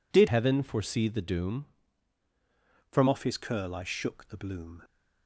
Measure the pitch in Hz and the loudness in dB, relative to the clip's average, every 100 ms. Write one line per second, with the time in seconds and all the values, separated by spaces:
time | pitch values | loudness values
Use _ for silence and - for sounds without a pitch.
0 | _ 185 208 117 123 135 131 110 - 120 | _ 6 6 6 4 0 0 -4 -2 0
1 | 110 107 85 87 90 120 143 _ _ _ | 0 -2 -2 -2 -2 -6 -10 _ _ _
2 | _ _ _ _ _ _ _ _ _ - | _ _ _ _ _ _ _ _ _ 2
3 | 131 - 131 - - 117 92 90 90 - | 2 2 -4 -6 -6 -6 -4 -8 -8 -6
4 | - - - 98 98 92 82 85 - _ | -8 -8 -18 -12 -10 -10 -12 -16 -20 _
5 | _ _ | _ _